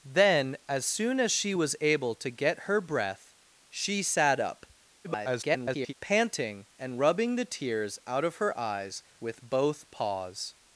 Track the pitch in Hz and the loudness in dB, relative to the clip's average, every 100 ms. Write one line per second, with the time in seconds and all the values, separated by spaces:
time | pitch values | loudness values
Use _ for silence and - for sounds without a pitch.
0 | 139 139 202 160 135 139 - 139 - - | 0 6 6 6 2 -6 -4 -2 -2 0
1 | 226 262 233 - 208 185 151 143 151 151 | 0 2 2 0 0 0 0 2 2 2
2 | 127 110 135 120 139 - - 208 170 143 | 0 -4 -8 0 0 0 -2 -2 0 -2
3 | 98 98 - _ _ _ _ - - 202 | -2 -4 -14 _ _ _ _ -8 -2 -2
4 | 180 - 147 131 98 - - - _ _ | 0 4 4 4 0 -4 -18 -20 _ _
5 | 170 107 110 123 147 151 127 131 127 135 | -6 -4 -2 -2 0 0 0 -4 -4 -8
6 | - 202 233 - 113 101 101 - 131 123 | 0 0 2 -2 -6 -6 -16 -12 -8 2
7 | 147 175 233 247 247 - 127 110 104 - | 2 4 0 -2 -4 -4 -2 0 -2 -6
8 | - 127 170 - 208 - 113 101 98 - | -4 -2 -2 0 -2 -2 -4 -4 -8 -12
9 | - _ 117 113 117 131 143 147 - - | -16 _ -8 -8 -2 2 2 0 -12 -4
10 | 110 95 92 95 - - _ | -2 -2 -6 -10 -12 -14 _